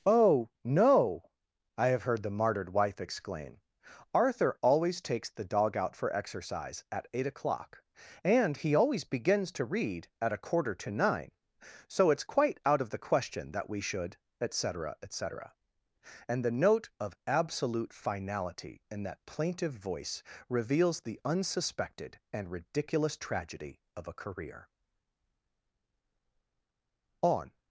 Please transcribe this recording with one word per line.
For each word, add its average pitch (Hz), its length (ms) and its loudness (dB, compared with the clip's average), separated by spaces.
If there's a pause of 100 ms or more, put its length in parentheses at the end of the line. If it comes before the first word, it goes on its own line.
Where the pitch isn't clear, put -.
"Oh, 190 460 6 (140)
no," 143 640 4 (480)
I 123 120 4
have 127 120 2
heard 117 220 0
the 104 80 -4
martyred 101 380 0
wife 101 300 2
exclaim, 80 600 -10 (540)
"Arthur 196 480 2
always 160 360 4
takes - 300 -4
the - 160 -8
dog 104 320 2
out 92 180 -2
for - 160 -2
exercise 85 800 -6
at 101 220 -6
eight 127 140 -2
o'clock - 560 -6 (400)
and 196 340 4
he 151 160 0
always 214 300 4
begins 175 480 0
to 135 140 -2
read 117 440 -4 (100)
at 113 140 0
a - 60 -6
quarter 156 340 -2
to - 180 -8
nine. 113 420 0 (540)
So 185 220 4
it's 143 140 2
quite - 420 2
out 143 160 4
of 113 80 -4
the 107 80 -6
question 95 540 -2
that 98 180 -6
we 104 100 -4
should..." 92 380 -6 (240)
et 120 140 -4
cetera, 85 480 -4
et 101 100 -14
cetera. - 400 -8 (760)
And 123 160 -2
the 120 140 0
note 214 320 4 (100)
of 101 160 -6 (120)
absolute 127 680 -2
finality 98 960 -6
in 104 140 -8
that 92 240 -10
plaintive 170 480 -4
voice 92 480 -8 (260)
reveals 139 520 0
the - 220 -10
unsuspected 156 960 -4 (140)
and 101 160 -6
ridiculous 147 680 -2
tragedy 78 640 -8 (140)
of 80 120 -10
a 78 100 -12
career. - 500 -10 (2500)
On 123 320 2 (160)